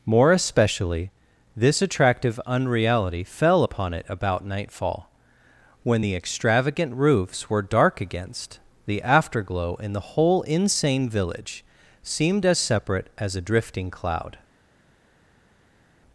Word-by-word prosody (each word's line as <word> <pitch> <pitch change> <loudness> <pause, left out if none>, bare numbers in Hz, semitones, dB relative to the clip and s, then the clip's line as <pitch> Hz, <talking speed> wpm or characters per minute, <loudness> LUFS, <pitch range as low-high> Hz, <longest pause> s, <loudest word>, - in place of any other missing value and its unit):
More 120 +8 +6
especially 95 - +1 0.4
this 135 - +3
attractive 125 - +2
unreality 115 -7 0
fell 165 - +3
upon 95 - -2
it 80 - -8
about 95 -1 -3
nightfall, 100 0 -7 0.7
when 115 -3 +1
the 100 -3 -2
extravagant 130 - 0
roofs 135 -9 +1
were 105 -1 +1
dark 180 - +3
against 90 -1 -10 0.3
the 105 -1 -4
afterglow 115 - +1
in 105 -1 -7
the 100 - -4
whole 165 - +2
insane 150 -6 +1
village 95 -6 -5 0.4
seemed 185 +5 0
as 180 -2 +5
separate 100 -4 -1
as 100 -3 -5
a 95 - -5
drifting 105 -2 -2
cloud. 85 -4 -7
110 Hz, 115 wpm, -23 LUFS, 95-150 Hz, 0.7 s, More